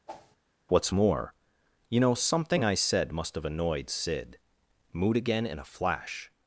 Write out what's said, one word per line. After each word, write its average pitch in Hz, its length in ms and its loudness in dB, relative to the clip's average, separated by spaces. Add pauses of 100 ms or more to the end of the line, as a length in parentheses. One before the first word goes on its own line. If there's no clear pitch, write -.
(680)
What's 87 240 4
more" 92 400 2 (580)
You 120 120 4
know, 127 120 4
something 160 480 0
I 104 120 2
said 87 360 0
must 80 260 -6
have 78 100 -6
annoyed 78 420 -2
Sid, 67 480 -6 (560)
mood 101 240 0
again 113 300 0
in 76 120 -6
a 71 60 -12
flash. - 680 -6 (160)